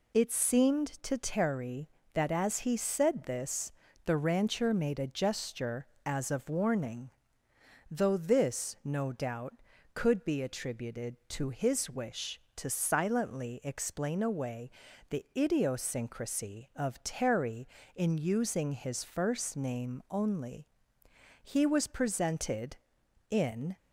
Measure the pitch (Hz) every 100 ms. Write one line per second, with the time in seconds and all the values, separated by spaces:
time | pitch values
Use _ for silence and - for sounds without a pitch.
0 | _ 220 233 - - 247 262 285 294 -
1 | - 262 - 220 160 131 123 127 151 _
2 | _ 165 151 165 202 - 247 233 - -
3 | 294 254 - 127 135 - - - - _
4 | - 156 160 180 214 - 233 208 147 143
5 | 135 - 196 220 - - 120 120 - _
6 | - 147 127 139 - 160 214 220 131 117
7 | 127 _ _ _ _ _ - - - 156
8 | 196 196 165 262 156 - - - 139 143
9 | 135 127 131 120 127 - - - - -
10 | 233 220 170 143 131 - 135 117 120 117
11 | 120 123 _ - 139 123 226 269 - 131
12 | 117 - - - _ - 135 - - 151
13 | 185 240 214 131 120 123 143 - - -
14 | 147 175 226 185 123 117 123 - - -
15 | - 147 - - 302 330 156 127 - 131
16 | 117 - 120 - 104 104 127 - 143 -
17 | - - 254 220 123 113 131 - - -
18 | 175 160 160 208 233 180 147 139 131 120
19 | - - 190 240 - 143 135 123 123 131
20 | - 196 214 190 123 131 - _ _ _
21 | _ _ - - - 277 294 294 - -
22 | 247 - 170 160 - 110 127 - _ _
23 | _ _ _ 214 135 110 147 190 _